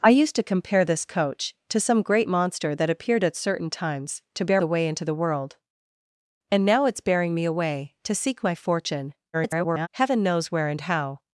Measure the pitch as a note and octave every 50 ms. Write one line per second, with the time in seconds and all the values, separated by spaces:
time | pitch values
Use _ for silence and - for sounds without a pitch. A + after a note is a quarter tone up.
0 | - A3 B3 C#4 D#4 D4+ - - G#3+ - G3 F#3 - - G#3+ F#3+ F3+ D#3+ E3 D#3
1 | - - - F3+ D#3 C#3 - - - - - _ _ _ - A3 - - A#3 A3
2 | G3 - G3+ A3+ A3+ - F3+ F3 F3+ F3+ - - - D3+ D3 C#3 D#3+ D#3+ E3 _
3 | - - A#3 A3+ F#3+ E3 - - - G3+ F#3+ - E3+ D#3+ - - F3 D#3+ D3 C#3
4 | C#3 C#3+ - - _ _ _ - E3+ E3+ F#3+ G3 F3+ D#3+ E3+ E3 E3 D#3+ D#3 -
5 | D3+ D#3 D#3 D#3 E3+ E3 D#3 C#3 C3+ C#3+ - _ _ _ _ _ _ _ _ _
6 | _ _ _ _ _ _ _ _ _ _ G3+ G3 G3 G3+ G#3+ C4 C#4+ C4 G3 -
7 | _ F#3+ F3+ F3+ F3 E3+ E3+ E3 E3+ E3+ D#3+ E3+ E3+ D#3 D3 C#3 C#3 C#3+ _ _
8 | _ - G#3 - - C4+ B3 - - F#3+ E3+ - - - E3+ E3 _ - D#3+ C#3+
9 | C3+ C#3+ - _ _ _ - E3 D#3 - - E3 F3 E3 E3 D#3 E3 - - -
10 | C4 C4 C4 A#3 G3+ F#3 F3 E3+ D#3+ - F3 E3 D3+ D3 D3 D3+ D3 E3 F3 D#3
11 | C#3+ C3+ C#3 - _ _